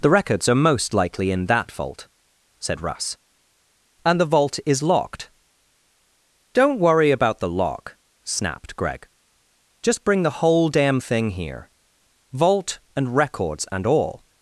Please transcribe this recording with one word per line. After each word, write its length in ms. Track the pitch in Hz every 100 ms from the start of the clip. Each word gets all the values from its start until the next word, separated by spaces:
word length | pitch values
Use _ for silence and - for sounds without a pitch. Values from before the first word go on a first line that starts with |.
"The 80 | 147
records 400 | 196 - 104 -
are 60 |
most 380 | 123 160 127 -
likely 380 | 104 90 - 95
in 140 | 92
that 260 | 92 117 -
vault," 360 | - 69 - - _ _ _ _ _
said 220 | - 76
Russ. 360 | 80 - - - _ _ _ _ _ _ _ _
"And 160 | 165 175
the 60 |
vault 340 | 165 151 143 -
is 160 | - 135
locked." 480 | 151 165 - - - _ _ _ _ _ _ _ _ _ _ _ _
"Don't 260 | - 277 262
worry 320 | 170 160 151
about 280 | 131 117 -
the 100 | 90
lock," 480 | 90 87 62 - _ _ _
snapped 520 | - - 90 - - -
Greg. 320 | 85 64 - _ _ _ _ _ _ _
"Just 220 | - -
bring 180 | - 196
the 180 | 165 -
whole 280 | 165 165 165
damn 300 | 151 139 135
thing 320 | - 113 113
here 380 | 90 80 60 - _ _ _ _ _ _
vault 460 | 127 170 196 180 - _
and 220 | - 127 127
records 500 | 147 - 87 76 -
and 140 | 95 101
all." 360 | 151 87 - _ _